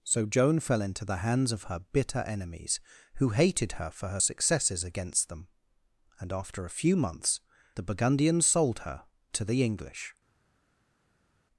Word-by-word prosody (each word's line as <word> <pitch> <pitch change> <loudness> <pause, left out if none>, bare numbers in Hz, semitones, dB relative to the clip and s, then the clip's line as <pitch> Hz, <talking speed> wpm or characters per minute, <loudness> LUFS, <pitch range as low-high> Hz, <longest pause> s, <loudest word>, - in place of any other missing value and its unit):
So 115 -2 +2
Joan 130 +8 +4
fell 125 -6 0
into 100 +1 -6
the 100 -1 -3
hands 120 +6 +1
of 110 -4 -6
her 90 -5 -8
bitter 125 +7 -2
enemies 95 -8 -4 0.4
who 135 - +2
hated 165 - +2
her - - -8
for 100 - -9
her 95 0 -1
successes 90 -1 +3
against 90 0 -1
them, 85 +1 -15 0.7
and 95 0 -9
after 95 0 -7
a 85 - -12
few 170 - +2
months, 135 - 0 0.3
the - - -8
Burgundians 140 - +3
sold 155 -10 +4
her - - -11 0.3
to - - -1
the 125 +4 +1
English. 105 -7 -5
110 Hz, 155 wpm, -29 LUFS, 95-135 Hz, 0.7 s, Joan